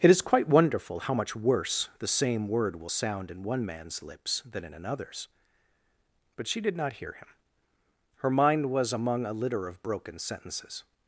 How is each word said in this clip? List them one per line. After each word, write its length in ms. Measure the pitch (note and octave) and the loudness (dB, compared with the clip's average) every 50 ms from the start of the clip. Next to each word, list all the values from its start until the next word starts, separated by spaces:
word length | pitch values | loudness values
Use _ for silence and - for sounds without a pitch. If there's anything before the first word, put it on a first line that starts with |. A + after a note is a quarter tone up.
It 80 | - E3+ | 10 10
is 140 | F#3 F3+ - | 8 8 6
quite 260 | - - B3+ - D#3 | 2 2 2 4 6
wonderful 520 | C#3+ D#3 E3 D#3 B2 G#2 - - F2 E2+ | 6 8 8 6 2 -2 -4 -6 -8 -6
how 120 | - - C3 | -2 0 0
much 220 | A#2 G#2 - - | 0 0 -2 -6
worse 540 | A2+ G#2+ B2 C3 G2 D#2 - - - - - - _ | 0 2 2 2 2 0 -2 -2 -4 -4 -6 -8 _
the 80 | A2 | -4
same 400 | G2 - - C#3+ B2 A#2+ A2 G#2+ | -2 0 0 2 0 0 -2 -2
word 340 | G2+ G#2+ A#2 A2 G2 E2 E2 | 0 0 0 0 -2 -4 -6
will 80 | E2 | -8
sound 460 | E2 - - A#2+ A2 G#2 G2 F#2 E2+ | -6 -4 -2 -2 -2 -4 -4 -6 -8
in 100 | F2 F#2 | -10 -8
one 240 | F#2+ G#2 B2+ C3 A#2 | -4 -4 -2 -2 -2
man's 340 | F#2 E2 D#2+ D#2+ E2+ - - | -4 -6 -10 -12 -12 -12 -12
lips 440 | - D2 C#2 - _ - - - - B2+ | -10 -12 -14 -10 _ -6 -6 -6 -6 -8
than 140 | A2 G2+ | -10 -10
in 100 | E2+ D#2 | -10 -10
another's. 540 | D#2 D#2+ E2+ G2+ C#3 C3+ F#2+ - - - - _ _ _ _ _ _ _ _ _ _ _ _ _ _ _ _ _ _ _ _ _ _ | -14 -10 -6 -6 -6 -6 -6 -10 -10 -14 -14 _ _ _ _ _ _ _ _ _ _ _ _ _ _ _ _ _ _ _ _ _ _
But 100 | - A2+ | -10 -8
she 140 | - - A3+ | -6 -6 -2
did 160 | G#3 A3 F3+ | -2 -4 -2
not 180 | E3+ D3+ C#3 A2+ | -2 -4 -4 -4
hear 220 | - - D#2 - - | -8 -12 -12 -12 -14
him. 80 | - - - _ _ _ _ _ _ _ _ _ _ _ _ _ _ _ _ _ | -20 -20 -20 _ _ _ _ _ _ _ _ _ _ _ _ _ _ _ _ _
Her 120 | - C3 | -2 2
mind 400 | C3 C#3 C#3+ D3 D#3 D#3 D3 C3 | 4 6 6 6 4 4 0 0
was 220 | C3 C3+ B2+ A2+ | 0 0 0 0
among 340 | B2+ A2 A#2 B2 A#2+ A#2+ A#2+ | 0 -2 0 0 0 0 -2
a 60 | G#2 | -4
litter 340 | G#2+ A2 A#2+ C3 B2 G#2 F#2 | -2 -2 -2 0 0 -2 -4
of 160 | F2+ F2+ - | -4 -8 -8
broken 380 | - A#2 G#2 F#2 _ - D#2+ E2 | -4 -4 -4 -4 _ -10 -12 -10
sentences. 640 | - - G#2 - - F2 - - - - - - - _ _ _ _ | -8 -8 -8 -10 -10 -12 -12 -12 -12 -12 -16 -16 -16 _ _ _ _